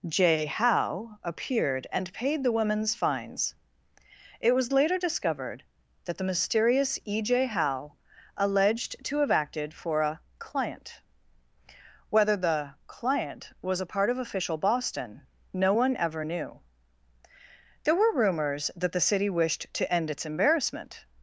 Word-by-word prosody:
J. 160 -2 +4
Howe, 215 - 0
appeared 170 - -2
and 185 0 -2
paid 275 +8 -1
the 255 -2 +2
women's 215 0 +1
fines. - - -1 0.9
It 240 - +4
was 255 0 +1
later 295 +7 +4
discovered 350 -2 -2 0.4
that 175 - -5
the 190 - -4
mysterious 230 +9 +2
E 210 +1 -2
J 245 +4 +2
Howe 150 - -2 0.4
alleged 200 +3 +2
to 290 - -2
have 290 - +2
acted 150 0 0
for 155 -2 -1
a 155 +1 -1 0.2
"client." - - -6 1.1
Whether 215 -1 +4
the 155 -7 -1
"client" 265 +4 -3
was 185 0 -1
a 185 -2 -6
part 200 +2 +2
of 245 - 0
Official 190 -9 -3
Boston, 155 - -2 0.3
no 190 +1 +3
one 255 +3 +2
ever 160 -2 -2
knew. 160 +1 -5 1.2
There 315 +2 +3
were 440 +3 +4
rumors 150 -9 +1
that 180 0 -1
the 180 - 0
city 200 +2 +3
wished 165 -4 0
to - - -1
end 165 -3 +1
its 150 - -4
embarrassment. 280 - 0
195 Hz, 140 wpm, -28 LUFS, 160-245 Hz, 1.2 s, J